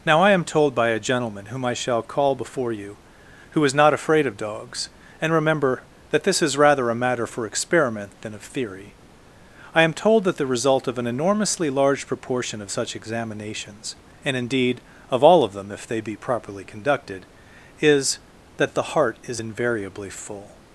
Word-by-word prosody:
Now, 160 +1 +6
I 205 - +8
am 190 -4 +4
told 150 -3 +2
by 115 -1 +2
a 110 -1 0
gentleman, 110 -3 -3
whom 130 +4 -9
I 125 -1 -1
shall 115 -1 -1
call 140 +5 0
before 120 0 -6
you, 100 -1 -11 0.5
who 160 - 0
is 140 -1 +3
not 150 +1 +7
afraid 155 +3 +2
of 110 - -4
dogs 105 +1 -7 0.3
and 160 0 0
remember 155 -5 +1 0.3
that 150 - +2
this 195 -3 +3
is 150 -6 +1
rather 145 -4 +5
a 115 - 0
matter 120 -1 -1
for 120 +2 -7
experiment 110 - 0
than 115 - -10
of 105 -2 -16
theory, 100 -5 -9 0.8
I 165 - +7
am 165 0 +4
told 215 +8 +3
that 180 -3 0
the 145 - -1
result 130 +1 +1
of 125 -1 -4
an 125 - -3
enormously 180 - 0
large 140 0 +1
proportion 125 -4 -5
of 100 - -9
such 120 0 -4
examinations 110 -1 -9 0.3
and, 140 -3 0
indeed, 125 0 -1 0.3
of - - +1
all - - +10
of - - -1
them 100 0 -11
if - - -11
they 115 -2 -4
be 110 -1 -9
properly 100 -2 -6
conducted 105 -4 -4 0.5
is, 145 -4 +4 0.4
that - - 0
the - - -3
heart - - +1
is 125 -3 -7
invariably 110 -4 -5
full. 100 +1 -13
125 Hz, 185 wpm, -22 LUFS, 110-145 Hz, 0.8 s, all